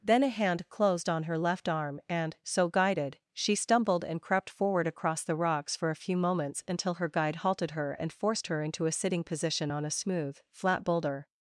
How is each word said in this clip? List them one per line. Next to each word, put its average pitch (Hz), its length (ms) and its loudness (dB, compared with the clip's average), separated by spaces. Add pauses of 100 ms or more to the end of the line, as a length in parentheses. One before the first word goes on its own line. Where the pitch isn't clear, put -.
Then 233 200 6
a 277 60 2
hand 196 400 0
closed 190 380 2
on 165 160 0
her 165 140 -2
left 175 320 0
arm 151 400 -2
and, 165 340 -2
so 180 260 2
guided, 175 500 2 (140)
she - 220 0
stumbled 208 480 2
and 165 180 -4
crept - 280 0
forward 190 380 0
across 160 360 -2
the 165 120 0
rocks 160 400 0
for 165 140 -2
a 156 60 -2
few 185 220 -2
moments 175 500 0
until 175 280 -2
her 175 120 -2
guide 156 300 0
halted 190 340 0
her 147 220 -4
and 160 180 -4
forced 220 360 -2
her 156 140 0
into 160 240 -2
a 160 60 2
sitting 170 320 -2
position 156 480 -2
on 147 140 -2
a 151 60 -2
smooth, 151 480 -2 (120)
flat 185 340 0
boulder. 151 440 0 (200)